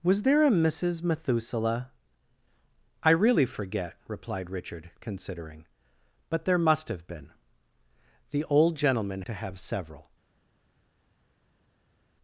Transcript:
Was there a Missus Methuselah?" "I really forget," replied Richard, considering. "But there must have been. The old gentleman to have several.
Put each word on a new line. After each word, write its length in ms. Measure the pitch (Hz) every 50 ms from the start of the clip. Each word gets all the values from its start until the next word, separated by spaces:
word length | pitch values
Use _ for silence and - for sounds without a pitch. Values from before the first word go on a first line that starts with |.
| -
Was 200 | 175 196 208 202
there 180 | 254 285 302
a 80 | 302 285
Missus 540 | 220 170 160 160 156 - 180 175 175 165 165
Methuselah?" 880 | 175 160 151 - - 120 120 113 - - 113 110 113 117 120 123 - _ _ _ _ _ _ _ _ _ _ _ _ _ _ _ _ _ _ _ _ _ _ -
"I 80 | 160
really 340 | 165 165 196 240 247 175 135
forget," 520 | - - - 101 92 101 101 90 87 - _ _
replied 420 | - 107 - - - 107 95 92 87
Richard, 400 | 95 92 - - 87 82 78 87 _ _
considering. 680 | - 113 101 92 - - 90 85 82 78 76 78 - _ _ _ _ _ _ _ _ _ _ _ _
"But 180 | _ 160 160 -
there 120 | 185 185
must 300 | 175 170 160 156 156 -
have 180 | - 107 85 -
been. 280 | - 87 80 73 78 - _ _ _ _ _ _ _ _ _ _ _ _ _ _ _ _ _ _ _
The 120 | - 143 156
old 320 | - 143 147 160 175 165
gentleman 440 | 143 147 139 127 117 101 98 98 98 92
to 100 | - 110
have 260 | 90 110 98 92 90
several. 500 | - - 117 98 85 78 78 - - _ _ _ _ _ _ _ _ _ _ _ _ _ _ _ _ _ _ _ _ _ _ _ _ _ _ _ _ _ _ _ _ _ _ _ _ _ _ _ _ _ _ _